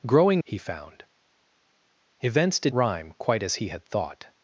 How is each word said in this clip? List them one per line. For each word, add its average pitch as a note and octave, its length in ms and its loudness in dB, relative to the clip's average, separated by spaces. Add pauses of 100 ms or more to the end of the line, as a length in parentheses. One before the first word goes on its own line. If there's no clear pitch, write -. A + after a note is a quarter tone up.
Growing E3+ 400 4
he - 120 -8
found. D#2 460 -12 (1160)
Events D3+ 400 2
did C#3 120 2
rhyme F#2+ 460 0
quite A2+ 240 0
as F#2 140 -4
he G2+ 120 -6
had F2+ 160 -10
thought. E2 440 -6 (160)